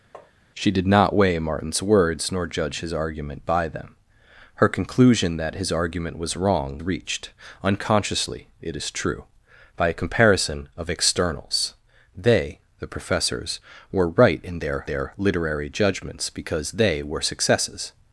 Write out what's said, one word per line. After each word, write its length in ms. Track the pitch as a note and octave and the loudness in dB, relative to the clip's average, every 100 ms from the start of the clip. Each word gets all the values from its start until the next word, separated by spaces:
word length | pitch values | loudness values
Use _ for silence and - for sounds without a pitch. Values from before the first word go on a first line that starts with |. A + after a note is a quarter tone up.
| _ - _ _ _ | _ -20 _ _ _
She 160 | - G#2 | -2 0
did 160 | F#2+ F#2 | 2 4
not 260 | G#2 F#2 | 6 6
weigh 240 | G2 F#2+ E2+ | 4 4 2
Martin's 440 | D#2 D2+ D#2+ - | -2 -4 -4 -4
words 480 | G2 G#2 E2 D#2+ - | 4 4 4 0 -4
nor 160 | F#2 E2+ | -4 -4
judge 320 | - D#2 - | -4 -4 -4
his 140 | E2 | -6
argument 520 | E2 D#2+ D2+ D2 C#2+ | -4 -4 -6 -10 -10
by 220 | - E2+ E2 | -2 0 0
them. 280 | - - _ _ _ _ - - | -6 -14 _ _ _ _ -20 -20
Her 140 | - G#2+ | 2 2
conclusion 680 | - F2+ - B2+ A2+ F#2 | 2 -2 6 6 6 2
that 220 | D#2+ D#2+ F2+ | -2 -4 -4
his 160 | F2 | -2
argument 440 | E2 F2 F2 E2 D2 | 0 -2 -2 -6 -6
was 200 | E2 E2+ | -6 0
wrong 420 | F#2+ F2 C#2 C#2 | 2 2 0 -6
reached, 500 | E2+ E2 - - - _ - - | -4 -4 -4 -8 -10 _ -20 -4
unconsciously, 800 | F#2+ G2 - G#2+ - G#2+ - - - _ | -2 -2 2 2 2 -4 -4 -8 -14 _
it 140 | E2+ D2 | -10 -8
is 160 | - | -8
true, 320 | - F2+ - - _ _ - - - | -4 -4 -4 -10 _ _ -20 -20 -2
by 120 | F2 | -2
a 100 | E2 | 0
comparison 720 | F2 - A2 F#2+ - D2 C#2+ - | -4 4 6 6 0 -6 -10 -10
of 120 | D#2+ | -6
externals. 880 | D#2+ - - F2 D2+ - - - _ _ _ _ - | 0 0 2 0 -2 -4 -4 -4 _ _ _ _ -2
They, 440 | G#2 A2 C#2 - _ _ | 2 4 2 -10 _ _
the 80 | F2+ | -12
professors, 720 | - - F2 - A#1+ - - - - - | -12 -2 -2 0 -4 -8 -10 -12 -20 -6
were 200 | F#2+ E2+ | 0 2
right 300 | E2 A#2+ D2+ | 6 6 4
in 160 | F2+ E2+ | -6 -6
their 260 | D2+ C#2 D2 | -4 -4 -4
their 260 | C#2+ C2+ - | -6 -6 0
literary 500 | G2 E2+ D#2+ D2+ D2 | 0 2 -2 -4 -6
judgments 600 | - G#2 F#2 - - - | 0 0 0 -10 -8 -8
because 420 | - D2 E2 D2 | -8 -4 -4 -4
they 300 | F#2+ G#2+ D2+ | 0 2 2
were 180 | D2 D2+ | -4 -4
successes. 720 | - - - A2 - - - _ _ | -4 -2 0 2 0 -8 -12 _ _